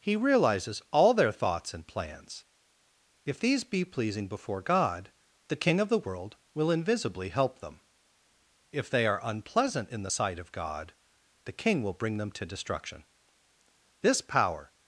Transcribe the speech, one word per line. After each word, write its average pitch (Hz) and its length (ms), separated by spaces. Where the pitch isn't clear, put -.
He 208 140
realizes 185 640
all 185 220
their 160 180
thoughts 90 440
and 82 100
plans. - 580
If 139 160
these 254 240
be 185 220
pleasing 107 420
before 98 360
God, 104 480
the 147 80
King 165 240
of 208 120
the 226 100
World 95 380
will 156 160
invisibly 160 580
help 131 300
them; 73 220
if 143 180
they 120 160
are 104 200
unpleasant 117 680
in 110 140
the 95 80
sight 95 320
of 87 100
God, 80 440
the - 80
King 190 320
will 98 80
bring 110 260
them 104 140
to - 120
destruction. - 600
This 254 180
power 90 520